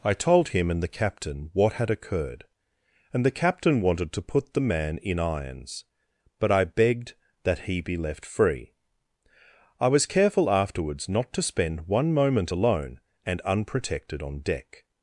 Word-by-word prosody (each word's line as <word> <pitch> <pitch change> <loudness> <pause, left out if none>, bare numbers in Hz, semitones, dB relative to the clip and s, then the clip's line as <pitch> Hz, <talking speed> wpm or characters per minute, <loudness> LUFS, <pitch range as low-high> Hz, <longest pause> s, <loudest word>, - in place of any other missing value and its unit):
I 105 - +3
told 175 - +5
him 90 -3 +1
and 85 0 -1
the 90 - -5
captain 75 +1 -4
what 105 +3 +4
had 115 -2 -1
occurred - - -5 0.7
and 125 +1 0
the 135 - +2
captain 175 -6 +3
wanted 90 -3 0
to - - -4
put 140 0 -2
the 140 -2 +1
man 80 -5 -1
in 90 -4 -3
irons 70 -6 -5 0.5
but 110 -1 +2
I 95 -1 +6
begged 115 +7 +1 0.3
that - - -1
he 90 -2 -1
be 90 0 -5
left 80 -2 -6
free. - - 0 1.1
I 125 - +3
was 140 +2 +5
careful 195 0 +4
afterwards 90 -7 -1
not 115 +6 -1
to 190 - -1
spend 80 - -2
one 125 +12 +2
moment 135 - +2
alone 90 - 0 0.2
and 90 -1 -3
unprotected 100 - -3
on 70 0 -9
deck. - - -6
95 Hz, 165 wpm, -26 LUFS, 80-125 Hz, 1.1 s, I